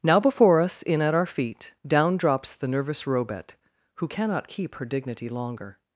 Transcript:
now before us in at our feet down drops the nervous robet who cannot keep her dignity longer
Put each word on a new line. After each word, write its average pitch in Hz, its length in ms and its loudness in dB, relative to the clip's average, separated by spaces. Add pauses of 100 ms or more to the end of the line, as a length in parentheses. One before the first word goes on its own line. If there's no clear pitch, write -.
now 165 160 6
before 208 420 6
us 180 200 -2
in 160 180 0
at 151 140 2
our 170 140 2
feet - 480 -8 (100)
down 156 320 2
drops 147 380 0
the - 120 -6
nervous 139 360 -4
robet 120 520 -4 (400)
who 165 120 -6
cannot 202 440 -4
keep - 280 -8
her 135 100 -8
dignity 123 420 -6
longer 117 520 -8 (160)